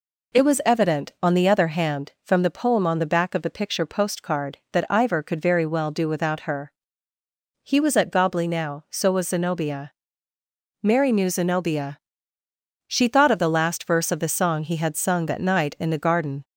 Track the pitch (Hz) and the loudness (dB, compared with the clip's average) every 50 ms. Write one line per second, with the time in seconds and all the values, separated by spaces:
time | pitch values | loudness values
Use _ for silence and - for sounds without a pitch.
0 | _ _ _ _ _ _ - 247 269 294 285 - - 220 240 233 208 175 156 143 | _ _ _ _ _ _ 2 4 4 4 2 2 2 0 2 2 2 2 2 -2
1 | - - _ _ - 175 175 180 180 190 208 202 175 165 151 180 165 156 143 139 | -4 -8 _ _ 0 2 2 4 4 4 4 2 2 0 0 -2 -2 -2 -2 -4
2 | 143 - _ _ _ - 190 180 180 170 _ - - 247 240 214 185 165 165 165 | -8 -10 _ _ _ 0 2 2 2 0 _ -2 0 0 2 2 2 0 0 0
3 | 165 151 175 170 175 185 - 175 - 165 _ - 208 - - - 165 - - - | 0 0 0 0 0 0 -4 -4 -4 -4 _ -6 -6 -6 -4 -6 -6 -4 -2 -2
4 | 202 208 - - - - 160 143 143 139 139 _ _ _ - 180 - - 190 214 | -2 -2 -4 -10 -4 -4 -4 -4 -4 -8 -10 _ _ _ -2 -2 -2 2 2 2
5 | 247 240 175 156 151 - 175 160 - 175 175 170 160 156 160 165 156 151 147 - | 2 2 0 -4 -2 -4 -6 -2 0 0 2 2 0 0 -2 -2 -2 -2 -2 -2
6 | 165 156 156 147 165 156 156 151 - - 147 139 143 - _ _ _ _ _ _ | -2 -2 -2 -2 -2 -2 -4 -4 -4 -6 -6 -6 -6 -12 _ _ _ _ _ _
7 | _ _ _ _ _ _ _ _ _ _ _ _ _ - 277 285 302 302 - 226 | _ _ _ _ _ _ _ _ _ _ _ _ _ 0 0 2 2 2 2 2
8 | 175 - - 185 185 185 - 175 170 170 165 165 160 147 143 147 _ _ - - | 0 2 2 0 0 2 0 -2 -2 -2 -2 -2 -4 -4 -8 -10 _ _ -8 0
9 | - 190 185 185 175 - 185 175 180 180 180 170 160 147 143 139 143 143 _ _ | 0 0 2 0 -2 -2 -2 -2 0 -2 -2 -2 -4 -4 -6 -8 -10 -14 _ _
10 | _ _ _ _ _ _ _ _ _ _ _ _ _ _ _ _ - 202 226 262 | _ _ _ _ _ _ _ _ _ _ _ _ _ _ _ _ 0 2 4 4
11 | 285 269 233 202 190 185 - - 175 180 180 185 170 175 156 147 143 139 143 _ | 4 4 2 2 2 0 0 0 0 0 0 0 0 -2 -2 -2 -4 -6 -10 _
12 | _ _ _ _ _ _ _ _ _ _ _ _ _ _ _ _ _ _ - - | _ _ _ _ _ _ _ _ _ _ _ _ _ _ _ _ _ _ 0 0
13 | 247 233 - 269 285 294 220 175 180 160 160 160 160 170 170 - - - 170 165 | 0 4 4 4 4 4 4 2 2 0 2 2 0 0 -2 -6 -2 0 0 0
14 | 165 - 180 156 165 156 - - 190 175 160 156 156 147 170 151 165 160 156 - | 2 0 -2 -2 -2 -4 0 0 0 0 0 -2 -2 -4 -4 -2 -2 -2 -2 -2
15 | - 196 180 175 165 156 139 - 165 185 190 185 151 147 - _ - 160 160 147 | -2 0 0 0 -2 -4 -4 -2 -2 0 0 0 0 -2 -4 _ -4 -2 -2 0
16 | - 165 170 175 160 143 139 139 - _ _ | 0 0 0 0 -2 -4 -8 -8 -12 _ _